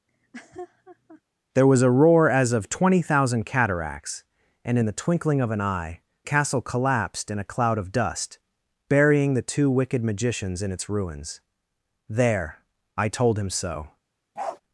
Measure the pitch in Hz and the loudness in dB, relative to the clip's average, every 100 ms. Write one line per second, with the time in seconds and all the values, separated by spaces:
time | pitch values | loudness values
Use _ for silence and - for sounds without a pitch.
0 | _ _ _ - - - 359 _ 381 349 | _ _ _ -20 -20 -18 -18 _ _ -20
1 | _ 320 _ _ _ 127 135 131 127 127 | _ -20 _ _ _ 2 4 6 4 6
2 | 160 165 156 131 123 117 98 - 185 185 | 6 6 4 2 2 0 -4 0 2 2
3 | - 147 135 120 104 135 113 87 78 71 | 2 0 2 0 -2 0 0 0 -4 -8
4 | - - _ _ _ _ - 120 110 - | -12 -14 _ _ _ _ -2 0 0 -2
5 | - 170 156 143 117 107 101 92 80 85 | -2 -2 0 0 0 -2 -2 -4 -6 -12
6 | _ _ - 147 147 131 - 123 131 127 | _ _ -2 -2 0 -4 -4 -2 0 0
7 | 98 - - 104 98 - 117 110 92 120 | -2 -8 -8 -6 -6 -2 0 0 -2 -2
8 | 104 - - - _ _ _ _ _ 143 | -2 -4 -12 -14 _ _ _ _ _ 4
9 | 147 147 139 127 - - 143 127 127 131 | 6 4 2 0 -2 0 2 2 0 -2
10 | 113 98 120 110 98 90 101 92 - 104 | -2 -2 -2 -2 -6 -4 -6 -6 -4 -4
11 | 90 73 82 - _ _ _ _ _ _ | -4 -8 -14 -16 _ _ _ _ _ _
12 | - 107 120 104 78 - _ _ _ - | -6 0 2 0 -4 -12 _ _ _ -4
13 | 107 - 120 107 98 - 92 80 76 _ | -4 0 0 0 -4 -6 -6 -8 -10 _
14 | _ _ _ - - - _ | _ _ _ -10 -10 -10 _